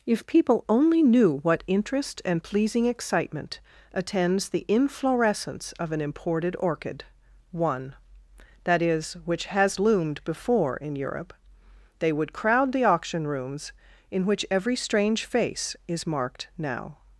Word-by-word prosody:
If 230 -2 0
people 295 -8 +4
only 315 +9 +5
knew 225 - +6
what 165 -1 +2
interest 210 +9 -1
and 175 -3 0
pleasing 215 +5 +1
excitement 245 -1 -3 0.3
attends 190 0 0
the 175 - -3
inflorescence 250 -2 +1
of 170 -2 -6
an 155 -1 -2
imported 165 +4 -3
orchid 175 -5 -4 0.5
one, 145 -6 -3 0.7
that 175 -1 +3
is, 165 -1 0
which 170 -1 -2
has 195 0 +2
bloomed 190 -8 +1
before 165 - 0
in 145 0 -7
Europe 135 -1 -7 0.7
they 160 - +2
would 155 -1 -2
crowd 255 +4 +3
the 265 -2 +1
auction 170 -5 +2
rooms 140 0 -6 0.4
in 190 0 -1
which 205 -1 0
every 190 +6 +1
strange 215 -2 +1
face 235 -6 -1
is 170 0 -5
marked 135 -5 -4
now. 150 +2 -7
185 Hz, 135 wpm, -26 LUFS, 160-225 Hz, 0.7 s, knew